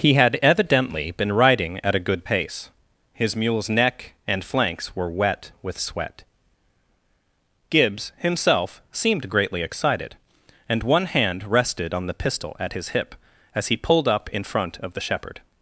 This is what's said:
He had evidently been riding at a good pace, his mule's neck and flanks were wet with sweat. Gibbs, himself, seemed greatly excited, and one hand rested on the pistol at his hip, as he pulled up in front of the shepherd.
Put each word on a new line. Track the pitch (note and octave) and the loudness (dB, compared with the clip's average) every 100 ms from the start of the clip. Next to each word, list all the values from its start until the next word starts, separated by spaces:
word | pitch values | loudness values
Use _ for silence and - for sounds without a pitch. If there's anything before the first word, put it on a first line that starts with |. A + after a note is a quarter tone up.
He | D#3 | 6
had | C3+ B2 B2+ | 6 4 6
evidently | C#3 D#3 F#3 C3 E2+ D#2 D2+ | 4 4 4 2 2 -4 -6
been | - G2+ | -2 0
riding | G2+ B2+ B2 E2 F#2 | 4 4 4 -2 -2
at | G2+ | -2
a | G2 | -2
good | F2+ F#2 | -2 -4
pace, | - G#2 D#2 - - _ _ _ _ | -2 -2 -2 -10 -16 _ _ _ _
his | _ A2+ | _ -2
mule's | A2 A2+ A2+ G#2 | 0 0 0 0
neck | A2 B2 - - _ | 2 2 0 -20 _
and | - F#2+ | -4 -4
flanks | - C3 G2+ E2 - | -2 -2 0 -2 -10
were | - F2 | -6 -4
wet | F2 G2+ - - _ | 0 0 0 -10 _
with | F#2+ - | -10 -8
sweat. | - - D#2+ - - _ _ _ _ _ _ _ _ _ _ _ _ _ _ | -8 -6 -8 -10 -20 _ _ _ _ _ _ _ _ _ _ _ _ _ _
Gibbs, | D#3+ A#2 G2+ - | 4 4 0 -12
himself, | _ F3 F3 - A2 F2 - _ | _ -2 0 2 2 0 -10 _
seemed | - A3+ G3 G2 | -4 -2 -2 0
greatly | G#2 G2+ F2+ | 0 0 -2
excited, | E2 - D3+ G2+ C#2+ - _ _ _ _ - | -6 -2 -2 -2 -6 -14 _ _ _ _ -4
and | A2+ | -2
one | A2+ D#3+ F#3 | 2 2 2
hand | D3 G2+ F2+ | 0 0 -2
rested | G2+ A#2 B2 - E2 | 2 2 2 -4 -4
on | F2+ F2+ | -4 -4
the | |
pistol | - C3+ - D#2 - | -4 -4 -4 -8 -8
at | F#2 F#2+ | -6 -6
his | - | -4
hip, | B2 - - _ _ _ A2 | -4 -4 -14 _ _ _ -6
as | - | -2
he | A2 | -2
pulled | - E3 C3+ | 2 2 4
up | G#2+ - | 0 -2
in | G#2 | -8
front | G2+ A2 F2+ - | -4 -2 -2 -6
of | F#2+ | -8
the | - | -8
shepherd. | - F#2+ - - _ _ | -4 -4 -6 -16 _ _